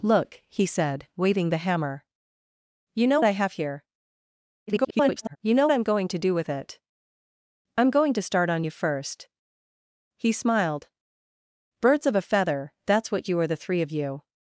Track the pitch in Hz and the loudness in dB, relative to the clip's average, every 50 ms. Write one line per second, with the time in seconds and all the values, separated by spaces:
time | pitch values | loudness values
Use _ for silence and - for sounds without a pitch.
0 | - 214 226 185 139 _ - - _ _ - - 196 175 - - 160 143 139 135 | 2 4 2 2 2 _ -10 -20 _ _ -2 -2 -2 0 0 -2 -2 -2 -2 -6
1 | - _ _ - 180 190 202 196 175 165 165 160 165 190 180 165 156 143 135 139 | -10 _ _ 0 0 2 2 2 0 0 -2 -2 0 -2 -2 0 -2 -4 -6 -10
2 | _ _ _ _ _ _ _ _ _ _ _ _ _ _ _ _ _ _ _ 220 | _ _ _ _ _ _ _ _ _ _ _ _ _ _ _ _ _ _ _ 0
3 | 233 254 277 302 277 214 196 196 202 185 - - 151 143 139 143 _ _ _ _ | 2 2 4 4 4 2 2 0 -2 -2 -2 -4 -6 -6 -6 -8 _ _ _ _
4 | _ _ _ _ _ _ _ _ _ _ _ _ _ - 202 214 262 262 - - | _ _ _ _ _ _ _ _ _ _ _ _ _ -4 -2 -2 -2 -2 2 2
5 | 285 269 - - - - - _ - 214 233 262 285 311 294 247 220 220 214 208 | 2 2 2 -2 -8 -12 -12 _ 0 2 4 4 4 4 2 2 2 0 0 0
6 | 185 180 - 170 165 185 180 170 160 - 143 135 139 - - _ _ _ _ _ | -2 -2 -4 -2 0 0 0 0 -2 -4 -6 -6 -8 -12 -20 _ _ _ _ _
7 | _ _ _ _ _ _ _ _ _ _ _ _ _ _ _ - 247 262 247 285 | _ _ _ _ _ _ _ _ _ _ _ _ _ _ _ 2 2 4 4 4
8 | 311 294 262 208 190 - - 180 175 170 170 165 165 156 - - - 160 147 135 | 2 2 0 -2 -2 0 0 0 2 2 0 -2 -2 -4 -6 -4 -2 -2 -2 -4
9 | 135 - - _ - _ _ _ _ _ _ _ _ _ _ _ _ _ _ _ | -6 -10 -14 _ -18 _ _ _ _ _ _ _ _ _ _ _ _ _ _ _
10 | _ _ _ _ - 226 220 - - 233 226 220 185 160 151 147 - _ _ _ | _ _ _ _ -2 -2 -2 0 0 0 0 2 0 0 -4 -6 -10 _ _ _
11 | _ _ _ _ _ _ _ _ _ _ _ _ _ _ _ _ - 247 285 294 | _ _ _ _ _ _ _ _ _ _ _ _ _ _ _ _ 2 4 4 4
12 | - 285 214 196 - - 220 202 190 175 147 139 139 143 _ _ _ - 202 220 | 2 0 0 0 -2 0 0 0 2 0 -2 -4 -6 -10 _ _ _ 0 0 0
13 | 220 - 214 190 - - 175 170 165 156 160 151 - - 185 175 165 147 156 151 | 0 -2 -6 -4 -2 -2 0 0 0 0 -2 -6 -4 -2 -2 -2 -2 -2 -2 -4
14 | 143 139 139 143 _ _ _ _ | -4 -4 -6 -10 _ _ _ _